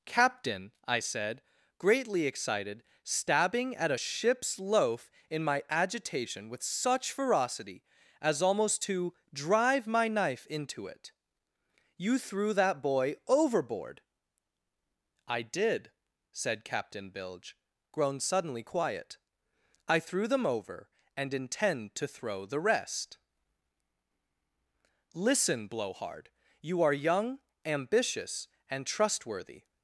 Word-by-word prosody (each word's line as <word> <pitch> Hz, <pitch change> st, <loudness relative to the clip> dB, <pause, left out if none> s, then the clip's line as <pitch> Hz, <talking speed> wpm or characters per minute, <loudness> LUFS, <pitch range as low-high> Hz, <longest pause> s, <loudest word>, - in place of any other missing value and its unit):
"Captain," 240 Hz, -, +2 dB
I 120 Hz, -1 st, +3 dB
said, 110 Hz, +3 st, -3 dB, 0.4 s
greatly 205 Hz, -, +3 dB
excited, 105 Hz, -4 st, -3 dB, 0.2 s
stabbing 245 Hz, +6 st, +2 dB
at 165 Hz, -5 st, +1 dB
a -, -, +2 dB
ship's 245 Hz, -2 st, 0 dB
loaf 190 Hz, -, +2 dB, 0.2 s
in 160 Hz, 0 st, -2 dB
my 145 Hz, -2 st, +1 dB
agitation 155 Hz, -, -1 dB
with 125 Hz, +1 st, -11 dB
such 255 Hz, +1 st, +1 dB
ferocity 250 Hz, -, 0 dB, 0.4 s
as 155 Hz, +1 st, +2 dB
almost 210 Hz, +3 st, +4 dB
to 180 Hz, -3 st, -1 dB, 0.2 s
drive 220 Hz, -, +3 dB
my 230 Hz, 0 st, +4 dB
knife 190 Hz, -, 0 dB
into 150 Hz, -3 st, -7 dB
it, -, -, -15 dB, 0.8 s
"You 235 Hz, +9 st, +1 dB
threw 210 Hz, -3 st, -1 dB
that 190 Hz, -6 st, +3 dB
boy 135 Hz, 0 st, +1 dB
overboard!" 275 Hz, -3 st, +2 dB, 1.3 s
"I 120 Hz, -1 st, -1 dB
did," 180 Hz, -, -1 dB, 0.4 s
said -, -, -3 dB
Captain 100 Hz, -2 st, -6 dB
Bilge, 90 Hz, -1 st, -11 dB, 0.4 s
grown 140 Hz, -3 st, 0 dB
suddenly 155 Hz, -9 st, 0 dB
quiet, -, -, -3 dB, 0.7 s
"I 165 Hz, +1 st, +5 dB
threw 180 Hz, +7 st, -2 dB
them 270 Hz, 0 st, +2 dB
over 110 Hz, -5 st, -3 dB, 0.3 s
and 140 Hz, 0 st, -4 dB
intend 130 Hz, -, -1 dB
to 145 Hz, -, -3 dB
throw 95 Hz, -7 st, -8 dB
the -, -, -3 dB
rest. -, -, 0 dB, 2.0 s
Listen, 195 Hz, -, +3 dB
Blowhard, 105 Hz, -5 st, -7 dB, 0.3 s
you 170 Hz, +2 st, 0 dB
are 150 Hz, -2 st, +6 dB
young, 185 Hz, -, +1 dB, 0.3 s
ambitious, 145 Hz, -5 st, 0 dB, 0.2 s
and 135 Hz, 0 st, -5 dB
trustworthy. 215 Hz, +5 st, -1 dB
165 Hz, 110 wpm, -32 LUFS, 130-215 Hz, 2.0 s, are